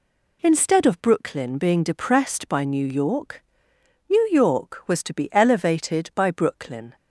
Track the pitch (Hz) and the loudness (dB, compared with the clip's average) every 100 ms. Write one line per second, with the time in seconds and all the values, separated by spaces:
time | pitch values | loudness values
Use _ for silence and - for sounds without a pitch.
0 | _ _ _ _ 339 311 - 381 269 175 | _ _ _ _ 2 2 4 4 4 0
1 | 233 226 - 147 123 135 180 175 160 165 | 0 0 0 -8 -6 -2 0 0 0 -4
2 | - 269 269 - - 143 139 139 135 135 | 0 0 0 -8 -6 -4 -2 -2 -2 -2
3 | 143 269 - - _ _ _ _ _ _ | -2 -4 -8 -20 _ _ _ _ _ _
4 | _ 415 440 320 208 127 - - - 175 | _ 0 2 2 2 0 -6 -14 -4 -4
5 | - 160 143 202 233 226 175 160 - 160 | -4 -8 0 2 4 2 0 -2 -2 -6
6 | 165 - 190 170 156 _ - 117 117 _ | -4 -2 -2 0 -2 _ -16 -14 -16 _
7 | _ | _